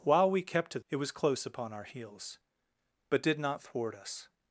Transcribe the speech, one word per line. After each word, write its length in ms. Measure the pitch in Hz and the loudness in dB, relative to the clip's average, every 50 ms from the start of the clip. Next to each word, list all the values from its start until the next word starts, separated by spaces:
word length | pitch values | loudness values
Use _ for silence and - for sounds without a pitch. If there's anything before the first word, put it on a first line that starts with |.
| - | 6
While 280 | 147 147 170 190 190 | 6 6 6 6 6
we 100 | 190 190 | 4 0
kept 300 | 180 - - 165 - - | -2 0 0 0 0 0
to 80 | - 127 - _ | -8 -8 -6 _
it 60 | 151 | -4
was 160 | 139 143 139 | -4 -4 -4
close 340 | - - - 147 131 - - | -2 2 2 2 2 2 -2
upon 260 | 127 - - 120 110 | -8 -8 -8 -8 -8
our 120 | 107 104 101 | -8 -12 -12
heels, 560 | - - 131 117 104 104 98 - - - _ _ _ _ _ _ _ _ _ _ _ _ _ _ _ | -12 -12 -12 -14 -14 -14 -14 -14 -16 -16 _ _ _ _ _ _ _ _ _ _ _ _ _ _ _
but 100 | 143 135 | 0 2
did 180 | - 160 151 147 | 2 2 0 2
not 220 | 147 139 143 - | -2 -4 -4 -4
thwart 320 | - - - 123 117 110 104 | -10 -8 -6 -4 -4 -4 -6
us. 360 | 98 98 - - - - _ _ _ _ _ | -8 -12 -12 -12 -12 -14 _ _ _ _ _